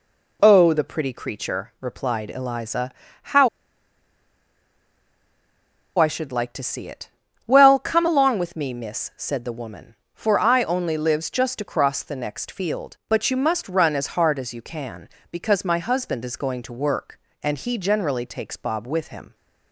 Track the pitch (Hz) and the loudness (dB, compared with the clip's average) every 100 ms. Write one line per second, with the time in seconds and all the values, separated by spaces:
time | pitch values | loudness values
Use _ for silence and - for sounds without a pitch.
0 | _ _ _ _ 214 196 170 151 143 - | _ _ _ _ 8 8 8 4 -2 -4
1 | 139 120 135 107 - 95 - _ 127 - | -4 -6 -10 -8 -4 -4 -6 _ -10 -4
2 | 131 113 107 - 127 120 113 123 127 _ | -2 -2 -4 -6 -6 -6 -4 -4 -6 _
3 | - _ - 285 262 _ _ _ _ _ | -20 _ 0 4 4 _ _ _ _ _
4 | _ _ _ _ _ _ _ _ _ _ | _ _ _ _ _ _ _ _ _ _
5 | _ _ _ _ _ _ _ _ _ - | _ _ _ _ _ _ _ _ _ 2
6 | 156 - 143 123 123 - 127 - 87 - | 2 0 -4 -4 -4 -6 -10 -10 -10 -12
7 | - _ _ _ - 269 277 269 - 330 | -18 _ _ _ 4 8 8 6 2 0
8 | 339 311 269 220 175 165 139 120 113 107 | 2 2 2 0 -4 -4 -4 -4 -8 -8
9 | - _ - 135 120 117 113 95 - _ | -12 _ -6 -4 -4 -8 -10 -12 -16 _
10 | _ _ 220 208 214 254 190 180 175 156 | _ _ 0 2 4 2 2 0 0 0
11 | 156 156 - - 254 - 208 170 139 139 | 0 0 -2 -2 -2 -2 -6 0 0 0
12 | - 135 117 - - - 180 120 71 - | -8 -6 -6 -8 -14 -6 -4 -4 -8 -16
13 | _ 220 - 262 285 349 - 185 165 147 | _ 0 0 0 0 -2 -2 2 2 2
14 | - - 165 139 127 120 - 160 131 87 | -4 0 0 0 -6 -10 -10 -10 -8 -12
15 | 85 _ _ 175 - 202 185 170 175 254 | -18 _ _ -8 0 0 0 -2 0 -4
16 | - 123 123 - 135 127 120 120 143 127 | -2 -6 -6 -4 -4 -4 -8 -4 -2 -2
17 | - - _ _ 147 147 240 240 180 214 | -6 -20 _ _ -4 -4 -4 -4 0 0
18 | 170 127 127 - 110 - 120 110 120 160 | 0 -2 -4 -8 -10 -8 -4 -4 -4 -6
19 | - 117 - _ _ _ _ | -6 -14 -16 _ _ _ _